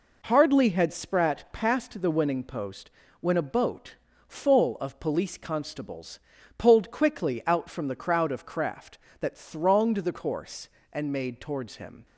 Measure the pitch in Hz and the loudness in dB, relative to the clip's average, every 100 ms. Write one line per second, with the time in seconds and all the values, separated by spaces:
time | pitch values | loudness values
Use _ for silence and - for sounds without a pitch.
0 | _ _ - 247 302 277 247 175 170 - | _ _ 2 4 6 6 4 4 0 -2
1 | - 185 160 143 - - 220 254 - 196 | -2 2 2 0 -10 -4 -2 -2 -4 -4
2 | 175 160 147 131 127 127 101 95 - _ | 0 0 0 -2 -6 -8 -8 -10 -20 _
3 | _ _ 170 175 143 233 196 90 - - | _ _ 0 0 0 -2 -2 -4 -16 -20
4 | _ _ _ - 285 269 147 110 135 - | _ _ _ -4 4 4 4 -2 -8 -4
5 | 156 151 196 - - 156 143 - 95 82 | -2 -2 -2 -8 -6 -6 -6 -12 -12 -12
6 | 80 - _ _ - - 233 226 190 - | -14 -20 _ _ -20 0 6 6 4 0
7 | 302 302 160 117 - 170 - - 143 127 | 0 2 -2 -2 0 0 -2 -6 -6 -6
8 | - 170 160 127 - 160 143 - - - | 0 0 0 -4 -8 -4 -4 -6 -20 -20
9 | _ - 156 - - 160 180 202 226 208 | _ -8 -8 -8 -14 -2 2 4 2 0
10 | 175 165 156 87 76 - - _ _ 147 | -2 -4 -4 -4 -8 -18 -18 _ _ -6
11 | 147 139 127 120 - 139 120 - 92 78 | -4 -2 -4 -6 -8 -6 -8 -12 -16 -16
12 | - | -20